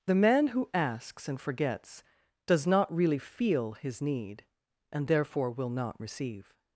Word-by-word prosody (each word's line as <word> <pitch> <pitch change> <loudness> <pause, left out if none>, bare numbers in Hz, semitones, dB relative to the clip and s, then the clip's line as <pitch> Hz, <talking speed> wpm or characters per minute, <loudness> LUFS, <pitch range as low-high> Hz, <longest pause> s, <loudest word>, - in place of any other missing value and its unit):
The 185 - +4
man 235 +9 +7
who 255 -1 -2
asks 145 -5 -2
and 135 -2 -5
forgets 135 -4 -4 0.5
does 170 -5 +4
not 190 0 +4
really 165 -4 +3
feel 130 - -1
his 130 +3 -8
need, 120 -8 -4 0.5
and 145 -2 -3
therefore 145 -4 +1
will 125 +1 -4
not 120 -2 -5
receive. 110 -1 -9
145 Hz, 150 wpm, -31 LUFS, 120-175 Hz, 0.5 s, man